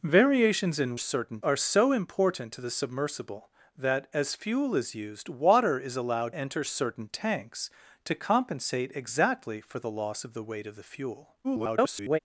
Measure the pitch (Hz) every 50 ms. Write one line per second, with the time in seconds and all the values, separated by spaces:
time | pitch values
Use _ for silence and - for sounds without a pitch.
0 | - 151 147 185 254 285 277 254 233 220 202 - 208 175 151 151 139 123 120 117
1 | - - - 127 117 _ 117 107 - 151 143 131 - - - 202 233 269 277 233
2 | 180 - - - 190 185 185 - 123 113 - - 123 120 - - 143 120 127 131
3 | 147 147 - - 120 - 101 107 - _ _ _ - _ _ - 131 131 135 135
4 | 135 _ - 151 143 - - - - 208 226 269 294 269 214 139 110 - - 113
5 | 104 104 107 - - - 147 120 143 175 208 247 233 180 139 127 135 135 120 131
6 | 123 123 117 117 117 120 - 156 139 139 - 160 139 - - - 135 120 - -
7 | 110 107 - - - 220 208 143 101 113 - - - - _ - - - - _
8 | _ - 165 - - - 208 247 254 - 165 131 - - - 127 127 139 - 143
9 | 123 113 113 139 175 240 262 - - - 107 107 - _ - 127 - 113 107 107
10 | 107 104 104 - - 123 113 123 107 110 110 107 104 107 104 104 98 - - -
11 | 135 127 104 - - _ _ _ _ 262 269 247 110 110 113 - 254 - - -
12 | 202 131 151 156